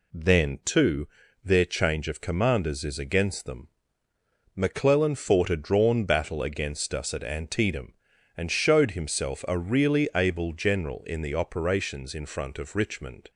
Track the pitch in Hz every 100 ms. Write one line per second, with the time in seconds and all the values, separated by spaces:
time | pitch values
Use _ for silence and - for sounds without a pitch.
0 | _ 87 82 90 73 69 - 165 123 71
1 | 76 _ _ _ 92 90 87 - 85 78
2 | 76 76 - 85 120 117 78 69 76 71
3 | 69 95 98 - - 64 - _ _ _
4 | _ _ _ _ _ - 95 - 139 143
5 | 151 139 - 95 90 82 - 101 113 120
6 | 92 78 76 78 67 73 73 73 - 73
7 | 64 73 58 76 82 - 104 76 62 _
8 | _ _ _ - 85 - - 156 131 92
9 | 78 - 71 67 - 90 87 131 143 147
10 | 147 90 92 87 85 82 104 98 76 57
11 | - 80 78 76 87 90 82 98 - 71
12 | 67 80 73 - 67 65 71 98 107 -
13 | 67 52 -